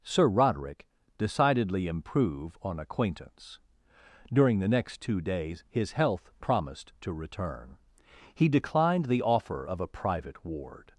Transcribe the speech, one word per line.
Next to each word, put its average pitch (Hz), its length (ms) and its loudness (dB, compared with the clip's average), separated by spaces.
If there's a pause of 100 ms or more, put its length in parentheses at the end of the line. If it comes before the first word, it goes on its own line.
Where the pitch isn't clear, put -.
Sir - 240 4
Roderick 95 600 2 (300)
decidedly 107 720 2
improve 82 720 -2
on 87 180 -4
acquaintance. - 800 -6 (760)
During 123 260 6
the 95 80 2
next 120 340 0
two 101 200 -2
days 85 480 -4
his 110 220 -2
health 135 480 -2
promised 82 640 -4
to 95 120 -6
return. 78 640 -8 (560)
He 160 160 2
declined 160 560 2
the 123 160 2
offer 117 460 0
of 90 140 -6
a 87 80 -2
private 80 580 -6
ward. 65 420 -10 (100)